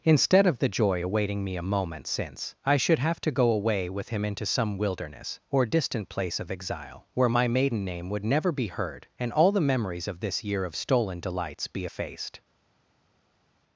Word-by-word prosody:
Instead 185 +5 +7
of 170 - +3
the - - +2
joy 95 -3 +1
awaiting 100 +1 0
me 95 -1 -4
a 85 - -4
moment 95 -4 -2
since, - - -4
I 140 +1 +5
should 155 +4 +4
have 160 +5 0
to - - +1
go 125 -4 +4
away 105 -3 +1
with 100 +2 -6
him 105 -3 -2
into 105 0 -3
some 105 -2 0
wilderness 100 -3 -4
or 130 -3 +4
distant 120 - 0
place 90 -3 -2
of - - -7
exile 95 -1 -7
where 125 -1 +4
my 120 +1 +4
maiden 120 -4 +1
name 90 -1 -6
would 105 0 -3
never 150 +10 +3
be 130 -7 -2
heard, 90 - -6
and 120 -1 -2
all 160 +8 +6
the 200 -2 +2
memories 110 - 0
of 95 -4 -6
this 100 +1 -2
year 100 -2 -1
of 85 -3 -8
stolen 105 -4 +1
delights 90 -4 -4
be - - -6
effaced. - - -7
105 Hz, 195 wpm, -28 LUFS, 95-130 Hz, -, Instead